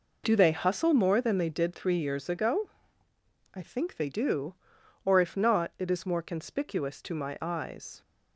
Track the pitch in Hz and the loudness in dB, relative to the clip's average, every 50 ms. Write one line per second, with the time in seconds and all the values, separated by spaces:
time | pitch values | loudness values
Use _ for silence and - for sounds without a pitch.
0 | _ _ _ _ - 220 220 202 185 160 156 - - 180 226 - - 330 311 247 | _ _ _ _ 0 2 6 6 6 6 4 2 0 0 0 2 2 4 4 4
1 | 196 185 196 233 247 233 202 185 175 165 151 - 170 170 175 - - 190 180 175 | 4 4 4 2 2 2 0 0 0 -2 0 0 -2 -2 -2 -4 -2 0 0 0
2 | 151 143 139 143 - - 175 175 214 226 277 403 427 - _ _ _ _ _ _ | 0 -2 -2 -4 -4 -4 -4 -2 0 0 0 -2 -4 -6 _ _ _ _ _ _
3 | _ _ _ _ _ _ _ _ _ _ _ 190 165 - - 247 320 359 - - | _ _ _ _ _ _ _ _ _ _ _ -14 -14 -8 -4 -4 -4 -4 -4 -4
4 | 156 143 135 202 262 294 180 143 135 175 - _ _ _ _ _ _ - _ _ | -6 -4 -2 -2 0 0 0 -2 -2 -6 -10 _ _ _ _ _ _ -20 _ _
5 | _ 196 190 185 180 - - 196 202 233 220 175 170 - _ - 190 170 180 175 | _ 4 4 4 4 2 0 0 2 2 2 2 0 -4 _ -8 -2 -2 -2 -4
6 | - 185 175 170 165 - 175 160 - - _ 277 294 - - 175 143 135 - - | -2 -4 -4 -4 -4 -6 -8 -8 -8 -6 _ -6 -4 -2 -4 -4 -4 -4 -8 -10
7 | - - 170 156 143 139 143 - - 170 175 160 131 - - - - - - - | -10 -8 -6 -4 -4 -6 -6 -6 -6 -6 -4 -6 -6 -8 -10 -14 -14 -18 -18 -20
8 | _ _ _ _ _ _ _ | _ _ _ _ _ _ _